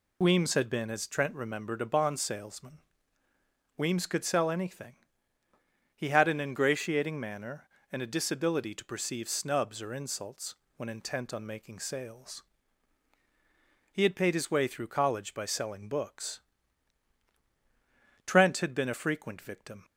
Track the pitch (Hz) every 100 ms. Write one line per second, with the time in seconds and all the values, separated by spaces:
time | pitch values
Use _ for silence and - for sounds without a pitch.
0 | _ _ 180 180 160 143 120 120 110 113
1 | - - 147 147 113 107 107 113 117 151
2 | 151 139 - 104 104 - 127 151 _ _
3 | _ _ _ _ _ _ _ - 156 180
4 | - 165 - 175 160 170 180 - 110 _
5 | _ _ _ _ _ _ _ _ _ _
6 | 147 147 156 151 143 131 135 147 - 147
7 | 151 151 110 104 110 147 _ _ _ 135
8 | 120 156 - 143 165 160 113 104 - 113
9 | - 123 113 - 139 143 110 110 107 131
10 | 143 - 101 131 - - _ _ 117 110
11 | - 135 123 113 107 110 - 104 - 135
12 | 120 120 127 - _ _ _ _ _ _
13 | _ _ _ _ _ _ _ _ _ -
14 | 196 180 185 165 - 151 131 - 117 -
15 | 143 107 104 - 104 - 110 101 104 143
16 | 104 - - - _ _ _ _ _ _
17 | _ _ _ _ _ _ _ _ _ _
18 | _ _ - 185 185 - 165 131 131 117
19 | 160 151 - 98 - 98 - 104 -